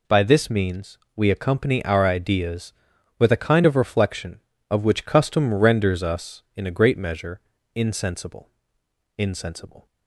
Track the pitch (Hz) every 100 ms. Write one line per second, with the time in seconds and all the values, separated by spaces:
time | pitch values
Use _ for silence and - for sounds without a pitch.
0 | _ 104 101 151 - 107 92 92 - -
1 | _ - 104 95 - 135 139 127 - 98
2 | 95 92 92 95 87 87 - _ _ _
3 | _ _ 113 117 - 160 170 135 120 -
4 | 104 - 87 - _ _ _ 104 107 104
5 | - 151 - 165 135 101 110 113 101 90
6 | 87 85 - - _ - 92 87 113 101
7 | 90 80 85 90 _ _ _ 113 113 101
8 | 98 92 87 - _ _ _ _ _ _
9 | _ - 101 92 85 82 - - _ _